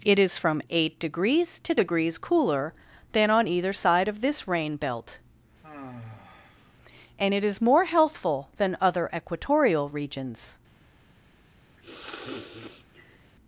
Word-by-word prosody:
It 205 -1 +5
is 195 -3 +3
from 155 -3 0
eight 160 -1 0
degrees 210 - 0
to 335 - -2
degrees 165 -2 0
cooler 160 - 0 0.4
than 215 -1 +4
on 225 +1 +4
either 180 +3 -1
side 185 0 +2
of 210 0 -6
this 280 -4 -2
rain 160 -4 -2
belt, 130 -6 -7 2.0
and 200 0 +1
it 200 +1 0
is 205 +1 -3
more 285 +11 +6
healthful 295 - +1
than 190 -4 0
other 180 -2 +1
equatorial 170 - +1
regions. 140 -5 -9
180 Hz, 110 wpm, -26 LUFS, 160-215 Hz, 2.0 s, more